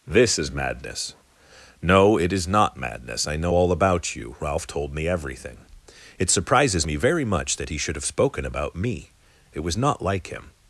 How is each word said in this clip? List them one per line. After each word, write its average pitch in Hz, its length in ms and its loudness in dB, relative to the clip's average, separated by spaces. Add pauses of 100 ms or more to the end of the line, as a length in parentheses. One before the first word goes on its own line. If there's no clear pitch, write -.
'This 110 320 4
is 73 120 -4
madness.' 62 640 -8 (680)
'No, 95 340 6
it 87 160 2
is 90 140 -2
not 101 300 2
madness. 58 500 -8
I 76 100 -4
know 85 160 0
all 87 200 4
about 90 460 0
you, 58 240 -14
Ralph 76 260 -4
told 71 280 -8
me 78 140 -4
everything.' 65 500 -6 (600)
'It 92 120 4
surprises 104 560 2
me 78 120 -2
very 143 280 2
much 92 320 -2
that - 140 -8
he 80 80 -6
should 73 180 -4
have 73 100 -8
spoken - 400 -2
about 67 300 -6
me. 95 360 -6 (400)
It - 80 -8
was 85 180 -2
not 135 240 0
like 92 260 -2
him. - 240 -12 (180)